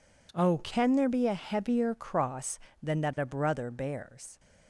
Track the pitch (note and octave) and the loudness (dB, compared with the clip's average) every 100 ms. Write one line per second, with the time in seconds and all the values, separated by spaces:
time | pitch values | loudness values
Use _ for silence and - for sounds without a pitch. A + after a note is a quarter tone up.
0 | _ _ - F3 F3+ E3 - - B3 C4+ | _ _ -10 2 2 2 0 2 4 4
1 | C4+ B3 A#3+ F#3+ - G#3+ G#3 A#3+ A#3 A3+ | 4 2 2 0 -2 -2 0 2 0 -2
2 | - F3+ B2+ C3 - - - _ D3 D#3 | -2 0 0 -4 -8 -10 -12 _ -2 0
3 | D3+ C#3+ C#3 C#3 D3 C#3 A#2+ A#2+ C3+ C3+ | 0 -2 -4 0 0 0 -4 -6 -6 -6
4 | F#2 A2+ - - _ _ | -10 -18 -20 -20 _ _